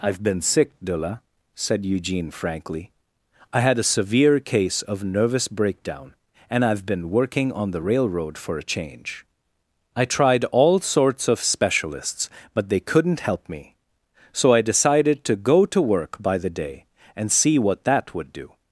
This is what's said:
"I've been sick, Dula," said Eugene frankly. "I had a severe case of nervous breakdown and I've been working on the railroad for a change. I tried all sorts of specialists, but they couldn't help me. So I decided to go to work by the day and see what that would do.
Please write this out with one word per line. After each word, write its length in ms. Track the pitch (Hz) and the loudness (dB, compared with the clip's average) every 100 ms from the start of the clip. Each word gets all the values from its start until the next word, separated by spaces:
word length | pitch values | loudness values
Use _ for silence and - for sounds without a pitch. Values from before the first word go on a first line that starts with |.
"I've 200 | 104 92 | -2 0
been 180 | 107 92 | -2 0
sick, 320 | - 156 139 _ | 0 0 0 _
Dula," 380 | 92 85 80 113 _ _ _ | -6 -4 -6 -8 _ _ _
said 320 | - - 104 | -10 -4 -2
Eugene 460 | 98 95 87 92 80 | -2 -4 -2 -4 -6
frankly. 600 | - 90 80 - 80 95 _ _ _ _ _ _ | -6 -8 -8 -10 -12 -12 _ _ _ _ _ _
"I 60 | 123 | 0
had 180 | 127 120 | 2 2
a 160 | 107 | 0
severe 460 | - 98 120 147 143 | 0 0 4 4 4
case 420 | - 110 92 - | 0 0 0 -2
of 220 | - 98 | -6 -6
nervous 440 | 101 95 117 127 - | -2 0 0 0 -4
breakdown 680 | 107 104 92 - 80 135 _ _ _ _ | -2 -2 -2 -10 -12 -16 _ _ _ _
and 160 | 123 | 0
I've 200 | 120 107 95 | 0 0 -2
been 240 | 92 85 | -4 0
working 400 | 110 127 139 135 | 0 0 -2 -4
on 180 | 104 101 | -2 -4
the 120 | 87 | -2
railroad 560 | 87 127 120 87 80 76 | -2 0 0 -2 -6 -8
for 200 | - 78 | -8 -8
a 60 | |
change. 600 | - - 78 62 - - _ _ _ _ _ _ _ 123 | -6 -8 -8 -12 -14 -14 _ _ _ _ _ _ _ -4
I 100 | 127 | -2
tried 400 | - 139 127 127 | 2 4 4 2
all 340 | 120 151 185 | 4 4 4
sorts 480 | - 156 135 131 - | 2 2 2 2 -2
of 160 | 117 | 0
specialists, 840 | - - 101 - 82 69 - - - - - - | -2 0 0 -2 -4 -8 -10 -8 -10 -10 -6 -6
but 140 | 101 | -2
they 100 | 98 | -2
couldn't 400 | - 160 165 170 | 2 2 2 -2
help 280 | - 90 - | -2 -4 -6
me. 280 | 78 - _ _ _ _ _ _ | -14 -14 _ _ _ _ _ _
So 220 | - 135 | 2 6
I 80 | 117 | 6
decided 600 | 113 - 147 147 147 139 - | 4 2 4 4 2 0 -2
to 100 | 107 | -2
go 320 | 104 170 202 | 4 4 4
to 140 | 208 | 2
work 360 | 131 95 78 - | 2 0 -2 -4
by 200 | 98 95 | -2 -2
the 100 | 92 | -2
day 360 | 85 73 67 _ _ - - | -6 -8 -10 _ _ -18 -8
and 160 | 107 | -2
see 280 | - 151 151 | 0 2 4
what 260 | 101 92 | 2 0
that 300 | - 131 - | 0 0 -2
would 180 | 87 71 | -10 -10
do. 220 | - 65 _ _ | -14 -16 _ _